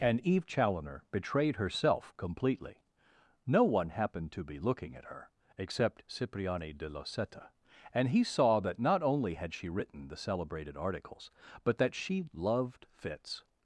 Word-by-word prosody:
And 120 -2 +5
Eve 180 +2 +3
Challoner 85 - 0
betrayed 145 0 +1
herself 95 -5 +2
completely. 130 +10 -2 0.6
No - - +7
one 80 - +3
happened 85 -4 -3
to 95 - -7
be 75 -2 -11
looking 65 - -2
at 65 - -16
her - - -13 0.3
except - - 0
Cipriani 90 -5 -4
de 75 +1 -8
Lloseta, 75 -3 -7 0.4
and 125 +2 +3
he 235 - +6
saw 110 - +6
that 100 - -3
not 190 +11 +4
only 135 - +2
had 85 0 -7
she 90 - -6
written 75 -6 -6
the 75 - -12
celebrated 80 -6 -5
articles, 70 - -6 0.3
but 120 - +3
that 130 -1 +4
she 190 -1 -2
loved 120 +8 -1
Fitz. - - -8
95 Hz, 155 wpm, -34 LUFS, 80-125 Hz, 0.6 s, No